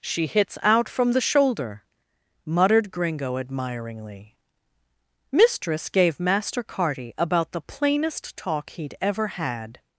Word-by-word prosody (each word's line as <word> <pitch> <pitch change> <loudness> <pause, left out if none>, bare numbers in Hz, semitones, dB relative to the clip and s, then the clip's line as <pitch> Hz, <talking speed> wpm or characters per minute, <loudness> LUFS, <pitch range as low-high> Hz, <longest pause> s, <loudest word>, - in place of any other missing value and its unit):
"She 165 - -2
hits 205 +4 +1
out 220 +2 +5
from 245 -1 +1
the 260 +1 +2
shoulder," 225 - +1 0.6
muttered 190 +6 +3
Gringo 155 -8 -3
admiringly. 115 -5 -8 1.0
Mistress 280 - +3
gave 180 -5 +3
Master 200 +7 0
Carty 145 - -4
about 170 -1 0
the 170 - -5
plainest 290 - -2
talk 155 -5 -4
he'd 150 -4 -9
ever 205 +2 -1
had. 120 - -6
170 Hz, 120 wpm, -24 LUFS, 130-215 Hz, 1.0 s, out